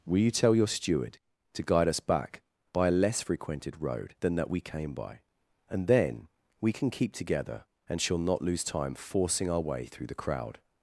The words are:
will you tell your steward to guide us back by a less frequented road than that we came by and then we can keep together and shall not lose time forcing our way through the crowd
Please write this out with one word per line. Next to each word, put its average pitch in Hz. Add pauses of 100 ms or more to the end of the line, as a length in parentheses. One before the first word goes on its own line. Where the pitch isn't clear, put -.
will 90
you 113
tell 113
your 110
steward 69 (340)
to -
guide 85
us 80
back - (320)
by 90
a 90
less 101
frequented 76
road 62
than 87
that 85
we 90
came 78
by 53 (500)
and 95
then 76 (320)
we 110
can 131
keep 117
together 71 (240)
and 85
shall 90
not 87
lose 87
time 69
forcing 90
our 85
way 67
through 62
the 60
crowd 62 (240)